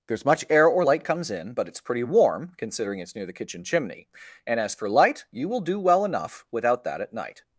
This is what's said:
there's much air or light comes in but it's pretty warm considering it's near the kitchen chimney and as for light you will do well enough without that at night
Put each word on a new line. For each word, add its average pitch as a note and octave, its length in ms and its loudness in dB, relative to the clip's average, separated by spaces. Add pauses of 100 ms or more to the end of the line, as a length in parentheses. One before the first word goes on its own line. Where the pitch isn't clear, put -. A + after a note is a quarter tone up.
there's A2 180 -4
much F3+ 240 4
air D#3 180 6
or F3 160 4
light D#3 240 2
comes E3 280 -4
in F#2+ 220 -8
but G#2+ 140 -2
it's - 140 -14
pretty A#2+ 220 -4
warm C#3+ 540 2
considering G2+ 420 -6
it's F2 160 -14
near G2+ 100 -8
the F2+ 80 -14
kitchen F2+ 300 -12
chimney A2+ 460 -4 (360)
and A#2 140 -2
as G#2 160 -4
for G#2 140 -6
light E3+ 420 4
you C3 160 -6
will A#3 140 -4
do F3+ 180 -4
well F3+ 240 4
enough C3 480 -6
without A#2+ 320 0
that D2+ 180 -6
at - 120 -10
night - 320 -12 (140)